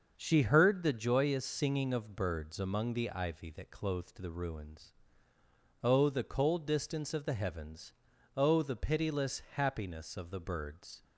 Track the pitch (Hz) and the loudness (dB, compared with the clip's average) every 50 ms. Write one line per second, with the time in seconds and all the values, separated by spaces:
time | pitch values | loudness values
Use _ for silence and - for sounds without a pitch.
0 | _ _ _ - - - 165 156 127 101 139 156 175 202 208 185 170 160 127 110 | _ _ _ -12 -2 2 4 4 4 6 6 8 8 6 4 2 0 0 0 0
1 | 107 120 120 131 143 147 139 135 127 - - - 151 139 139 139 135 131 127 120 | 2 2 4 4 4 2 0 -2 -2 -6 -4 -2 0 0 2 0 0 0 0 -2
2 | 107 110 98 - 98 90 85 80 76 78 - - 98 95 98 107 110 120 117 120 | -2 -6 -4 -2 0 0 0 -2 -4 -6 -6 -4 -2 0 0 0 0 0 -2 -2
3 | 117 101 90 92 90 87 78 - - 82 78 - 90 _ - - - 101 92 90 | -2 -2 -2 -2 -2 -2 -4 -6 -10 -12 -10 -12 -14 _ -10 -4 -2 -2 -2 -2
4 | 85 - _ - 92 87 82 87 87 85 80 78 76 76 78 - - - _ _ | -4 -8 _ -8 -8 -6 -4 -4 -4 -4 -4 -6 -10 -12 -14 -18 -20 -20 _ _
5 | - _ _ _ _ _ _ _ _ _ _ _ _ _ _ _ - 120 131 135 | -20 _ _ _ _ _ _ _ _ _ _ _ _ _ _ _ 4 4 6 6
6 | 143 147 131 135 110 - - 131 139 151 170 175 151 151 151 147 - - - 156 | 6 4 2 -2 -4 -2 0 2 2 2 2 0 0 0 0 0 0 -2 -4 -4
7 | 151 - - 151 139 - 127 98 104 92 82 85 76 78 78 - - - _ _ | -4 -4 -4 -4 -2 -2 -2 -2 -2 -2 -4 -6 -10 -10 -12 -14 -16 -20 _ _
8 | _ _ _ _ _ _ _ 135 139 151 160 160 156 135 127 - - - 156 156 | _ _ _ _ _ _ _ 2 4 4 4 4 2 0 -2 -2 0 0 2 2
9 | 160 156 147 143 139 127 - - - - - - 143 135 - - 101 87 82 80 | 0 0 0 0 -2 -2 -4 -8 -12 -8 -2 0 0 0 0 -2 -6 -4 -6 -8
10 | 82 - - 101 87 85 95 92 85 95 87 80 73 73 78 85 - - - - | -10 -8 -8 -8 -8 -6 -6 -6 -4 -2 -2 -2 -2 -6 -8 -12 -16 -18 -18 -18
11 | _ _ _ | _ _ _